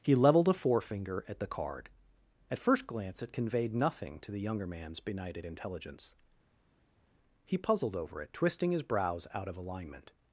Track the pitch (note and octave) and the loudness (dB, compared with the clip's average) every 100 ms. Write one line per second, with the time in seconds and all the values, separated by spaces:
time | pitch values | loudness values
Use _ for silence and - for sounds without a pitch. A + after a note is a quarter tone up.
0 | - C3 C3+ D#3+ E3+ F3+ C3 A#2 - G2+ | 6 8 10 8 6 4 4 2 2 -6
1 | F#2+ F#2 - G#2 G2+ - D2+ C#2 - - | -4 -6 -6 -8 -6 -4 -4 -6 -12 -20
2 | _ _ _ _ _ B2+ - C4 - A#2 | _ _ _ _ _ -2 4 2 2 -6
3 | F#2+ - A#2+ - A2+ A#2 A#2 A2+ C#3+ - | -6 -8 -8 -2 0 0 0 2 0 -2
4 | D2 - - G2+ G2+ A2 F#2 E2+ E2 D#2+ | -10 -10 -8 -4 -4 -4 -4 -8 -8 -8
5 | - F#2+ F#2 E2+ E2+ E2 G2+ F2 D#2+ C#2+ | -6 -6 -6 -8 -10 -8 -8 -8 -10 -12
6 | - - _ _ _ _ _ _ _ _ | -14 -16 _ _ _ _ _ _ _ _
7 | _ _ _ _ _ F#3 - A3 A#2 F#2 | _ _ _ _ _ -2 2 2 2 -2
8 | D#2 D#2 D2+ - E3+ - F3 F3 C#3 G#2+ | -6 -8 -12 0 0 2 0 0 0 0
9 | F2+ F2 - G2+ F#2+ F2+ F2+ F#2 E2 C2 | 0 -2 -6 -6 -6 -8 -8 -8 -8 -14
10 | - _ _ | -18 _ _